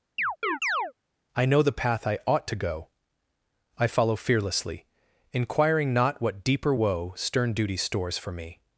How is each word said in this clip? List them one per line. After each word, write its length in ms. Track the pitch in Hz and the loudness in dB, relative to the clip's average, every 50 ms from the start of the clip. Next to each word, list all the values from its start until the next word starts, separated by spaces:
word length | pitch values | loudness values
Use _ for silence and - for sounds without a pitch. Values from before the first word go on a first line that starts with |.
| _ _ _ - 807 - 807 _ - 392 - - - - 740 554 415 320 - _ _ _ _ _ _ _ _ | _ _ _ -4 -2 -2 -2 _ -4 -4 -4 -2 -2 -2 -2 -2 -2 -4 -8 _ _ _ _ _ _ _ _
I 100 | - 127 | 0 2
know 180 | 131 139 147 | 4 4 4
the 100 | 151 143 | 4 2
path 360 | - - - 120 117 110 - 107 | 0 0 0 0 0 0 0 -2
I 100 | 107 - - | -2 0 2
ought 200 | 117 139 151 - - | 0 0 0 0 -4
to 80 | - | -6
go 320 | 101 95 87 80 80 - _ _ _ _ _ _ _ _ _ _ _ _ _ _ _ _ _ _ - | -4 -2 -4 -4 -6 -10 _ _ _ _ _ _ _ _ _ _ _ _ _ _ _ _ _ _ -2
I 80 | 120 | -2
follow 280 | 113 - - 117 113 110 | 2 2 2 2 2 0
fearlessly, 720 | 104 - - 123 110 101 95 - - - 87 82 - _ _ _ _ _ _ _ _ _ _ | 0 2 2 2 2 2 0 -4 -4 -4 -6 -10 -10 _ _ _ _ _ _ _ _ _ _
Inquiring 600 | - 127 120 - - - 151 156 160 160 147 135 | -4 -4 -2 0 2 2 2 4 2 2 0 2
not 280 | 123 120 123 139 - - | 2 4 2 2 2 0
what 220 | 117 110 95 98 | -2 -2 -2 -2
deeper 320 | - 131 135 139 - 147 | 0 0 0 2 2 0
woe 400 | 139 117 110 101 92 85 87 90 92 | 2 4 2 2 2 0 -4 -8 -8
Stern 360 | - - - - 131 123 120 | -8 -8 -2 0 0 0 2
duty 240 | 110 104 110 98 95 | 0 0 0 0 -2
stores 400 | 90 - - - 101 90 87 87 | -4 -4 -2 -2 -2 -2 -2 -6
for 140 | - - 101 | -6 -8 -8
me. 300 | 90 85 82 85 - _ _ _ _ | -8 -8 -10 -12 -14 _ _ _ _